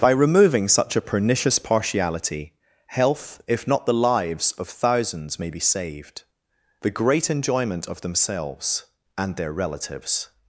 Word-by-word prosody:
By 125 - +7
removing 145 - +5
such 100 - +5
a - - +2
pernicious 125 +6 +2
partiality, 85 -8 -2 0.3
health, - - -1
if 120 +1 -2
not 140 +1 +1
the 120 - +2
lives 115 -9 +1
of - - -9
thousands, 110 -11 -1
may 85 0 -7
be 85 - -11
saved, 85 -5 -1 0.6
the - - -1
great 140 +8 +1
enjoyment 125 - -2
of 85 +1 -10
themselves 85 -6 -1 0.3
and 95 -2 -4
their 75 - -5
relatives. - - -4
105 Hz, 135 wpm, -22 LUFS, 85-125 Hz, 0.6 s, By